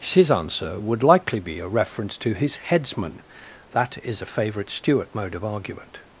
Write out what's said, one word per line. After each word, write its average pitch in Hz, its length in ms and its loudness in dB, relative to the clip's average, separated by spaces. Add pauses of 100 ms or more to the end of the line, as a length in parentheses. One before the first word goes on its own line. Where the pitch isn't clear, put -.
His 175 280 6
answer 92 500 -2
would 113 220 0
likely 156 360 6
be 82 200 -6
a 87 80 -6
reference 104 500 -2
to 113 160 -2
his 120 220 -2
headsman; 120 680 -2 (480)
that - 340 -2
is 113 160 -6
a - 60 -8
favourite 104 460 -4
Stuart 127 420 0
mode 98 220 -4
of 92 100 -6
argument. - 560 -8 (200)